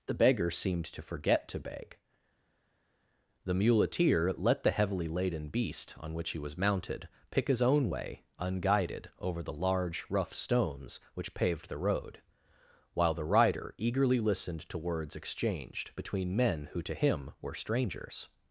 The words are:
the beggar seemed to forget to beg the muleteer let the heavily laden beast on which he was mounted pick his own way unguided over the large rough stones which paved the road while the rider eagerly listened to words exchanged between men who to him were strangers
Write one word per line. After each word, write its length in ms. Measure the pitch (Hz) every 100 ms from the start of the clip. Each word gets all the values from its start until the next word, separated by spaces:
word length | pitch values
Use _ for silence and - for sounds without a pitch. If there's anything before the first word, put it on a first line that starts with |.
| -
the 60 |
beggar 380 | 92 117 113 87
seemed 340 | - 98 87
to 160 | 82 -
forget 440 | - 78 92 117 -
to 100 | 87
beg 400 | - 50 - - _ _ _ _ _ _ _ _ _ _ _ _ _ _
the 100 | 92
muleteer 800 | 92 110 113 92 - 170 87 87 71
let 260 | 101 -
the 80 | -
heavily 380 | - 104 95 82
laden 400 | 85 92 80 76
beast 500 | 117 87 - - -
on 140 | 78
which 180 | 80 82
he 80 | 80
was 180 | 73 76
mounted 520 | 98 98 - 62 - _ _
pick 180 | - -
his 120 | 120
own 300 | 123 147 117
way 360 | 65 50 53 _ -
unguided 720 | 92 92 92 104 87 50 - _
over 240 | 92 85
the 120 | 80
large 500 | 73 92 92 90 85 -
rough 240 | 98 90
stones 680 | - - 123 92 71 65 - -
which 180 | - 85
paved 380 | - 101 82 -
the 80 | 73
road 420 | 95 87 - - _ _ _ _ _ _ _
while 220 | - 85
the 100 | 82
rider 500 | 78 107 113 87 - -
eagerly 420 | 117 127 131 127
listened 480 | 107 98 - 82 -
to 80 | 85
words 400 | 85 82 78 -
exchanged 760 | - - 113 85 65 - -
between 420 | - - 98 90 101
men 320 | 123 78 73
who 100 | 87
to 100 | -
him 380 | - 147 71 71 -
were 140 | 73
strangers 760 | - - 117 123 - - - - _ _